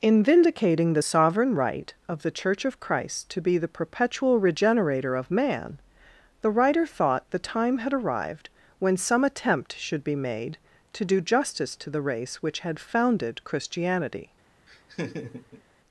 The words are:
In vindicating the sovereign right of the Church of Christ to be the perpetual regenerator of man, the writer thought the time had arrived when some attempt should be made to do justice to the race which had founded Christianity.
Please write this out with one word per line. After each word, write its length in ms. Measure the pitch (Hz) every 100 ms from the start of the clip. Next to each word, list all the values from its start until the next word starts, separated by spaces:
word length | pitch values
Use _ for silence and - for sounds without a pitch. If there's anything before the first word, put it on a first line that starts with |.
In 220 | 220 220
vindicating 680 | 208 339 339 - 190 160 170
the 100 | 156
sovereign 560 | - 165 160 190 262 180
right 360 | 123 98 - - -
of 160 | 165
the 80 | 165
Church 340 | - 190 202
of 140 | 269 -
Christ 500 | - 147 156 - -
to 100 | -
be 160 | 170 175
the 100 | 165
perpetual 720 | - 160 - 240 - 262 240
regenerator 800 | 190 156 208 233 165 131 131 127
of 120 | 127
man, 520 | 190 277 131 - 147 _ _ - - _ _
the 100 | 220
writer 360 | 214 262 320 320
thought 420 | - 156 127 _
the 80 | 180
time 400 | - 226 233 254
had 140 | 240
arrived 560 | 269 196 117 78 156 - _ _ _
when 180 | 190 185
some 280 | - 240
attempt 500 | 277 - 247 156 -
should 300 | - - 156
be 100 | 143
made 420 | 143 127 110 123 156 _ _ _
to 120 | -
do 160 | 180 190
justice 540 | 165 240 285 - 139
to 160 | - -
the 100 | 147
race 400 | 139 117 127 -
which 200 | 160 -
had 180 | 175 160
founded 640 | - 233 247 214 117 -
Christianity. 880 | - 147 - - 175 185 135 - - _ _ _ _ - _ - 139 160 127 123 _ 127 _ _ _